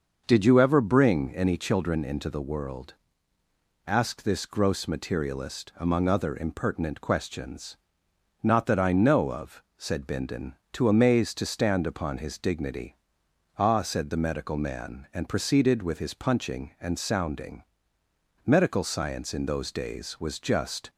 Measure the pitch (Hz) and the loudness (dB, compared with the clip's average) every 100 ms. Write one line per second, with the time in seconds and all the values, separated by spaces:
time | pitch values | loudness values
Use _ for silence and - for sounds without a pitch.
0 | _ _ - 117 101 127 131 151 101 127 | _ _ 4 6 8 8 8 4 4 6
1 | 135 80 65 80 92 87 - 98 85 80 | 6 4 0 0 0 0 0 0 0 -2
2 | 67 71 78 71 69 76 69 65 65 _ | -2 -4 -4 -6 -6 -6 -6 -10 -14 _
3 | _ _ _ _ _ _ _ _ - 107 | _ _ _ _ _ _ _ _ -2 0
4 | 120 - 110 90 - 104 98 92 - 78 | 0 -4 -2 -2 -2 2 2 2 -4 -6
5 | - 87 71 67 69 - - - 87 87 | -2 -2 -2 -6 -8 -12 -16 -4 0 2
6 | 90 101 82 67 80 - 113 - 78 69 | 2 2 0 -4 -6 -4 -4 -2 -6 -6
7 | - 87 - - 64 - - - _ _ | -2 -2 -2 -12 -12 -14 -16 -20 _ _
8 | _ _ _ _ 110 113 - 95 92 92 | _ _ _ _ 2 4 4 2 4 4
9 | 117 143 71 62 - - _ _ - 78 | 4 4 0 -6 -10 -18 _ _ -6 -6
10 | 69 67 64 60 65 - _ - 120 107 | -4 -6 -6 -8 -10 -14 _ 0 4 6
11 | 123 120 104 - 104 - 110 92 80 - | 6 4 2 -4 -8 -2 0 2 0 -4
12 | 80 67 76 - 95 80 71 64 60 _ | -6 -6 -8 -4 -4 -2 -4 -6 -12 _
13 | _ _ _ _ _ - 104 110 - 92 | _ _ _ _ _ 0 2 2 0 -4
14 | 76 82 82 78 - 76 73 64 60 64 | -2 -2 -2 -4 -4 -4 -4 -6 -10 -14
15 | 71 90 85 101 - 143 127 120 87 78 | -10 -8 -4 -4 2 2 4 2 -2 -4
16 | 76 - - 127 - 64 69 _ 87 82 | -6 -4 -2 -2 -4 -8 -10 _ -6 -4
17 | - 101 85 69 - 60 _ _ _ _ | -2 -2 -2 -6 -10 -16 _ _ _ _
18 | _ _ _ _ - 160 180 - 80 - | _ _ _ _ 2 4 4 0 -2 -4
19 | 76 64 - 76 69 71 67 76 60 57 | -4 -6 -6 -4 -2 -2 -4 -6 -8 -8
20 | - - 80 - - 98 64 - - | -12 -8 -8 -6 -2 -2 -2 -10 -12